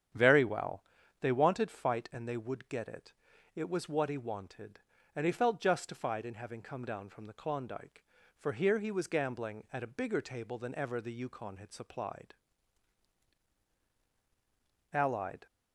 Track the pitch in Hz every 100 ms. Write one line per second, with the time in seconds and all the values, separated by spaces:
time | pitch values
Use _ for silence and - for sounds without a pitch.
0 | _ 107 120 143 117 104 104 - _ _
1 | _ _ 131 123 156 190 220 - 135 117
2 | - 127 117 120 113 131 - 123 110 -
3 | - _ _ - _ - 160 175 - 151
4 | 151 143 117 104 95 - 104 - _ _
5 | _ - 160 165 240 196 190 175 - 139
6 | 127 110 117 107 117 117 - 135 120 104
7 | 101 - 107 - 156 147 120 101 - -
8 | _ _ _ _ 151 113 196 214 214 196
9 | 160 160 135 120 113 107 - 131 117 127
10 | 254 190 - 127 110 123 123 135 139 120
11 | 113 117 123 - 107 95 107 - 120 -
12 | 104 - - - _ _ _ _ _ _
13 | _ _ _ _ _ _ _ _ _ _
14 | _ _ _ _ _ _ _ _ _ 147
15 | 143 113 92 - - _ _